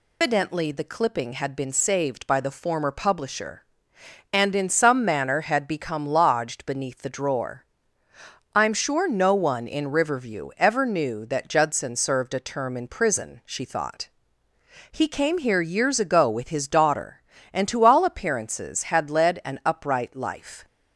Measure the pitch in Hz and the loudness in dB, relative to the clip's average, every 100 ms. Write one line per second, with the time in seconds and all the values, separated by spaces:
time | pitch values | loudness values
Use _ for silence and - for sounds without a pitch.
0 | _ _ 320 220 185 175 156 143 147 - | _ _ 0 0 0 -2 -4 -4 -8 -2
1 | 226 175 120 131 139 135 135 165 208 190 | -2 -2 -6 -6 -6 -4 -4 -2 0 0
2 | 151 110 - 135 135 - 170 160 147 - | 0 -4 -2 0 0 -6 -4 -2 -2 0
3 | 202 180 135 - 80 - _ _ _ _ | -2 0 -4 -8 -10 -12 _ _ _ _
4 | - - _ 196 202 196 190 - 240 254 | -20 -20 _ 0 2 0 0 4 4 6
5 | 214 147 131 143 156 147 139 156 - 156 | 2 0 0 -2 0 -2 0 -8 -4 -6
6 | 147 156 170 120 117 - - 135 131 - | 0 4 4 4 -2 -10 -6 -6 -6 -8
7 | 131 127 139 127 - 127 _ _ _ _ | -12 -4 -2 -2 -4 -10 _ _ _ _
8 | _ - - - _ 208 214 214 - 294 | _ -20 -20 -20 _ 2 2 2 0 0
9 | 381 202 185 202 160 123 117 147 143 151 | 0 2 4 4 2 -2 -4 -6 -2 0
10 | 151 135 123 104 69 - 185 240 262 190 | 0 -4 -6 -10 -12 2 2 4 -2 0
11 | 139 107 113 131 - 156 156 - 131 120 | -2 -4 -4 -4 0 2 2 0 -4 -4
12 | - 135 123 131 - - 131 127 123 - | 0 0 0 -6 -6 -8 -6 -6 -10 0
13 | 226 - 147 69 - - 127 98 69 - | 0 0 -6 -16 -14 -10 -6 -6 -6 -8
14 | - _ _ _ _ _ _ - - - | -16 _ _ _ _ _ _ -20 -20 -2
15 | 311 - 285 349 247 185 165 185 269 254 | -2 2 0 0 0 0 0 0 0 0
16 | 175 175 131 110 127 156 139 165 156 139 | 2 4 4 0 -4 -6 0 4 4 2
17 | - - _ - - - 196 240 226 285 | -6 -18 _ -20 -8 -4 -2 6 6 6
18 | 359 - 175 127 110 - 80 - - 165 | 4 -2 -4 -4 -6 -10 -8 -8 0 -2
19 | 147 151 170 175 - 135 165 160 143 131 | 0 2 2 0 -8 -2 -2 -2 -2 -2
20 | 123 131 113 87 - - - _ _ | -2 -6 -8 -8 -16 -20 -20 _ _